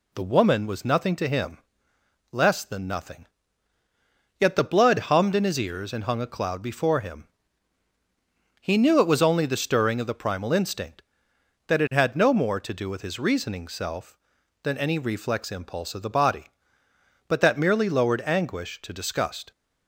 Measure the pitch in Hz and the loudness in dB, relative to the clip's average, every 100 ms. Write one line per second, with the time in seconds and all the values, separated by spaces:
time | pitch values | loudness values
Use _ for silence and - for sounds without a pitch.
0 | _ - 92 139 220 113 107 98 120 160 | _ -10 0 4 4 2 0 -6 0 0
1 | 190 175 151 139 78 87 _ _ _ _ | 0 -2 -2 -2 -4 -10 _ _ _ _
2 | _ _ _ 117 170 - - 98 92 92 | _ _ _ 2 2 2 -8 -8 -6 -6
3 | - - - _ _ _ _ _ _ _ | -8 -20 -20 _ _ _ _ _ _ _
4 | _ _ _ _ - 190 127 175 240 - | _ _ _ _ 2 2 2 4 4 4
5 | - 156 202 202 202 139 95 90 101 117 | 2 2 4 0 0 -2 -4 -6 -8 -6
6 | 104 117 120 - 95 92 117 - 160 151 | -4 -4 -6 -4 -4 -4 -8 -4 0 0
7 | 101 78 - _ _ _ _ _ _ _ | -2 -14 -20 _ _ _ _ _ _ _
8 | _ _ _ _ _ _ - 208 262 320 | _ _ _ _ _ _ 0 4 6 6
9 | 170 139 160 170 147 127 - 123 110 117 | 4 4 4 4 0 -2 0 2 2 0
10 | 117 117 110 95 107 180 185 - 82 - | -4 -4 -4 -4 0 0 0 -6 -10 -14
11 | _ _ _ _ _ _ - 156 151 139 | _ _ _ _ _ _ -2 0 2 2
12 | 127 147 233 247 117 98 - 95 98 95 | 2 4 2 4 0 -2 -6 -6 -6 -6
13 | 95 - 160 269 - 92 82 - 87 82 | -8 -4 -2 -2 -4 -8 -10 -8 -6 -8
14 | - _ _ _ _ _ 143 135 147 165 | -12 _ _ _ _ _ -6 -4 -2 -2
15 | 123 107 - 110 - 95 90 87 82 101 | -2 -4 -2 -4 -4 -10 -10 -10 -8 -8
16 | 107 135 139 80 - _ _ _ _ _ | -4 2 2 0 -12 _ _ _ _ _
17 | _ _ _ 156 160 143 165 214 214 135 | _ _ _ 2 4 4 2 2 2 2
18 | 120 120 - 180 170 90 87 - - 92 | 2 2 0 -2 -2 -6 -10 -12 -12 -10
19 | - - 104 - - _ _ _ | -6 -2 -4 -4 -16 _ _ _